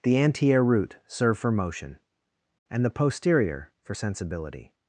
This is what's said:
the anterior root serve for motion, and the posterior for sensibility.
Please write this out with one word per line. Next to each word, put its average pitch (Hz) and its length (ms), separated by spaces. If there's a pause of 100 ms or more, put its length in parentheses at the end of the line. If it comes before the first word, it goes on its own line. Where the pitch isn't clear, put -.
the 123 140
anterior 139 460
root 120 420
serve 113 320
for 120 140
motion, 85 480 (680)
and 120 140
the 123 60
posterior 127 800 (120)
for - 100
sensibility. 80 800 (160)